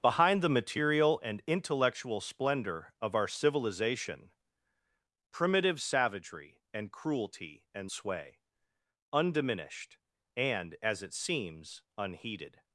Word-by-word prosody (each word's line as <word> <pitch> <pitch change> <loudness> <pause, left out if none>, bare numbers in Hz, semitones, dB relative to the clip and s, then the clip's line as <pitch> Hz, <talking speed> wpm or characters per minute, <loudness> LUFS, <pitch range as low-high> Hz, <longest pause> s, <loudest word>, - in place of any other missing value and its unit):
Behind 180 +4 +6
the 175 - +4
material 150 +4 +4
and 110 -3 -5
intellectual 135 - +1
splendor 130 - -2
of - - -3
our - - +3
civilization, 115 -5 0 1.0
primitive 185 -1 +3
savagery 115 -7 -1
and 105 -1 -7
cruelty 105 - -5
and 95 -1 -9
sway, - - -6 0.7
undiminished, 145 - -1 0.4
and 115 - 0
as 110 -3 0
it 95 - -12
seems, 80 -2 -4
unheeded. 100 +2 -8
125 Hz, 100 wpm, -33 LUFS, 100-150 Hz, 1.0 s, Behind